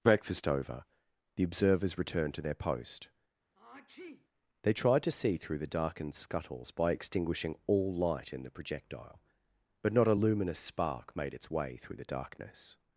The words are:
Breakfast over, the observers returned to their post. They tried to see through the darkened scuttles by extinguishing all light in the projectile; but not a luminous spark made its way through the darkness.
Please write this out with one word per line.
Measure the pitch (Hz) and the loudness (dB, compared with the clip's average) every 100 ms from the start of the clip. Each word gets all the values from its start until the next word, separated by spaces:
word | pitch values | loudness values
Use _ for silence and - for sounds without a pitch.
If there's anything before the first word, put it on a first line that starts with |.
Breakfast | 117 107 - 92 - | 8 6 4 -2 0
over, | 69 64 62 - _ _ _ _ | 0 -2 -10 -12 _ _ _ _
the | - | 0
observers | 90 90 98 92 95 | 0 4 4 6 2
returned | - 82 90 76 | -2 -2 0 -2
to | 76 | -2
their | 76 | -4
post. | 73 - 62 57 - - _ _ _ _ _ 226 262 - - 349 269 _ _ _ _ | -2 -2 -2 -4 -12 -14 _ _ _ _ _ -20 -20 -18 -16 -14 -16 _ _ _ _
They | - | -2
tried | 107 123 131 | 2 2 2
to | 85 | 2
see | - 117 82 | 0 0 -2
through | - 76 | -4 -6
the | 73 | -2
darkened | 85 80 - 78 | -2 -2 -4 -8
scuttles | - - 85 - 62 62 | -8 -4 -6 -6 -12 -10
by | - 85 | 0 2
extinguishing | 80 - 98 82 85 80 76 - | 2 -2 -2 0 -2 -2 -4 0
all | 101 95 | 2 2
light | 87 87 71 - | 0 0 0 -6
in | 67 | -10
the | 64 | -10
projectile; | - - 76 _ 57 - - _ _ _ _ _ _ | -10 -8 -8 _ -14 -14 -20 _ _ _ _ _ _
but | 104 | 2
not | 113 110 | 6 6
a | |
luminous | 104 110 107 90 80 | 6 4 4 0 -2
spark | - - 82 64 - | -4 -2 -2 -2 -8
made | - 71 | -6 -6
its | 62 - | -8 -4
way | 80 69 62 | -4 -4 -8
through | - - | -12 -12
the | - | -6
darkness. | 65 65 - - - - - _ | -6 -6 -12 -12 -10 -12 -12 _